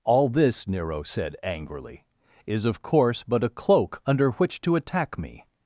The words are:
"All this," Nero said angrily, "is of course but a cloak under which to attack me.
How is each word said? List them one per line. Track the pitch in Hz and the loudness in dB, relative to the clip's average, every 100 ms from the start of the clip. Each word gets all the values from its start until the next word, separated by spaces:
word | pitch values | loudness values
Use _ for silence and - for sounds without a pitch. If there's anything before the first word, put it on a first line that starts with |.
"All | - 123 139 | 4 4 4
this," | 131 143 - - | 4 2 2 -4
Nero | 95 82 85 | -4 -2 -4
said | 87 - 78 73 | -6 -6 -6 -6
angrily, | 92 80 76 - 123 120 _ _ _ _ - | -8 -6 -8 -12 -12 -18 _ _ _ _ -4
"is | 107 | 0
of | 113 107 | 0 -2
course | - 156 120 120 | 0 4 4 0
but | - 120 | -2 0
a | 120 | 0
cloak | - - 190 95 - - | -4 2 4 2 -4 -2
under | 139 139 | 2 2
which | 113 180 - | 2 -2 -2
to | 170 | -2
attack | 170 - 180 151 - | -2 -2 -6 -4 -8
me. | 160 - _ _ | -10 -14 _ _